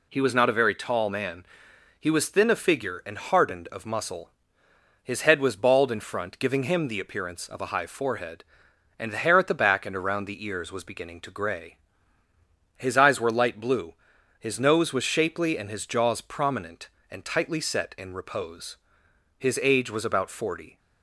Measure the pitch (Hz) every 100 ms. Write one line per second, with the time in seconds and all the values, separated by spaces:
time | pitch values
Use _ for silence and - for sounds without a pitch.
0 | _ 139 135 123 120 110 113 98 - 120
1 | 107 101 98 85 - - - - _ _
2 | 151 156 - 190 226 214 - 214 101 90
3 | 101 104 - 185 147 90 82 98 110 110
4 | - 87 82 _ _ _ _ _ _ _
5 | - 123 147 156 135 101 123 131 135 107
6 | - 104 90 - 131 139 127 180 143 104
7 | 87 104 90 92 - 101 95 98 82 -
8 | 135 104 85 85 - _ _ _ _ -
9 | 113 110 160 180 180 156 104 98 104 95
10 | 92 101 101 92 104 92 82 95 87 101
11 | 85 85 - 95 104 90 82 _ _ _
12 | _ _ _ _ _ _ _ _ 131 123
13 | 143 120 117 113 123 107 117 123 82 _
14 | _ _ _ _ 117 101 139 160 160 131
15 | - - 160 - 165 160 107 107 - 120
16 | 117 110 - - 143 127 82 85 - _
17 | _ 98 - 160 160 160 - 107 85 -
18 | 95 92 - 110 85 87 - - _ _
19 | _ _ _ _ 131 120 135 135 120 107
20 | 107 101 92 - 110 85 80 _ _ _